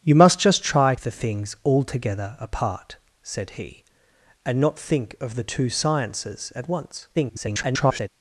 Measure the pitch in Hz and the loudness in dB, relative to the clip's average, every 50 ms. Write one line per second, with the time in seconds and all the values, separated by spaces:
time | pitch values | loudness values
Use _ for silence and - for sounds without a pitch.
0 | _ 156 143 151 175 180 - - - 202 180 - - - - 147 135 135 131 - | _ 6 8 10 10 8 8 4 4 4 4 4 0 0 2 4 4 4 2 0
1 | - 120 - - - 113 104 104 101 104 - _ _ 147 135 143 131 - - 123 | -4 -8 -6 -4 -6 -4 -4 -4 -6 -8 -10 _ _ 2 2 2 2 0 -6 -4
2 | - 113 101 101 101 98 127 - 113 - - - 127 107 92 - - - - - | -4 -4 -4 -4 -8 -10 -10 -14 -12 -10 -6 -4 -4 -4 -4 -8 -12 -18 -20 -20
3 | _ _ _ _ _ - - - 98 - - - - 62 - - _ _ _ _ | _ _ _ _ _ -10 -8 -8 -8 -8 -10 -14 -14 -14 -14 -20 _ _ _ _
4 | _ _ _ _ _ _ _ _ _ 135 123 131 143 156 151 - - - 165 139 | _ _ _ _ _ _ _ _ _ -2 0 2 2 2 0 -4 -4 -2 -2 -2
5 | 113 107 - _ 139 120 110 123 113 - - - 131 120 - - - 156 156 147 | -2 -6 -10 _ -10 -6 -6 -6 -6 -4 -2 -2 -2 0 0 -2 0 0 0 0
6 | 123 107 107 - - 107 107 - - - - - 123 165 175 165 - - - - | -2 -4 -6 -8 -10 -10 -12 -12 -14 -12 -10 -10 -6 -4 -6 -6 -6 -10 -16 -18
7 | - _ _ 170 143 123 - - - 110 104 - - 135 127 - - 135 - - | -18 _ _ -2 -2 -2 -6 -8 -6 -6 -4 -2 -2 -2 -2 2 2 2 2 2
8 | 110 98 _ _ | -6 -8 _ _